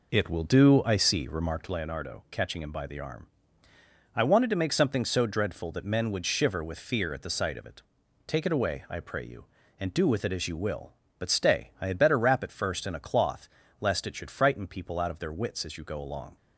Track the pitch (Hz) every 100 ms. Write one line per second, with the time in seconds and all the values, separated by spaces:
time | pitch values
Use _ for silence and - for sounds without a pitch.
0 | _ 107 95 85 78 131 143 139 - 104
1 | - 87 62 80 85 80 - 87 80 80
2 | 73 - _ - 92 87 76 76 71 73
3 | 69 58 - _ _ _ _ - _ _
4 | _ 117 120 208 247 190 160 - 139 131
5 | 110 - 117 107 104 - 87 85 98 110
6 | 113 95 87 - 143 95 80 80 - 120
7 | 87 71 85 - 90 62 58 - _ _
8 | _ _ - 160 175 151 98 71 - 87
9 | - 78 58 58 - _ _ _ 95 160
10 | 185 107 101 92 - 80 101 82 - _
11 | _ _ 90 - 165 78 - _ 95 92
12 | 156 135 120 131 92 - 98 90 98 82
13 | - 123 85 - - _ _ _ 104 95
14 | 107 - 82 - 139 104 98 98 87 85
15 | 87 78 82 80 78 - 80 80 76 76
16 | 71 71 60 - _